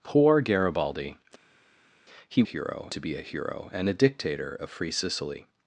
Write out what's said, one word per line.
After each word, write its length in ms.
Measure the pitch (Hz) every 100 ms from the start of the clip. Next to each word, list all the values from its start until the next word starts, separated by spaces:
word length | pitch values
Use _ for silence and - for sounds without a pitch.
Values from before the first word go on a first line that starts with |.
Poor 380 | - 147 147 151
Garibaldi! 720 | 113 95 92 85 73 73 71 - _ - _ _ _ _ _ _ _ - _
He 140 | -
hero 480 | 110 76 - - -
to 100 | 78
be 160 | 82
a 60 | 71
hero 480 | - 73 - - -
and 160 | 95 95
a 60 |
dictator 600 | 92 135 135 82 71 69
of 160 | - 78
free 200 | - 82
Sicily. 540 | - 92 - 73 69 - _